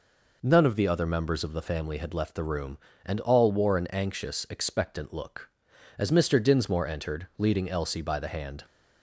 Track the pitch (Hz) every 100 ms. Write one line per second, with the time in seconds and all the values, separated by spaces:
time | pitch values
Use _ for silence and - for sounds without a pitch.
0 | _ _ _ _ 127 170 147 104 98 85
1 | 82 82 80 80 78 80 - 82 78 73
2 | 80 80 78 - 78 73 69 67 _ _
3 | - 104 - 123 113 101 104 92 87 95
4 | 98 - - - - - - - 90 -
5 | 76 80 - - - _ _ _ - -
6 | 104 170 - 127 110 139 110 90 73 76
7 | - 76 - - 107 95 90 87 82 85
8 | 78 76 78 82 69 71 - _ _ _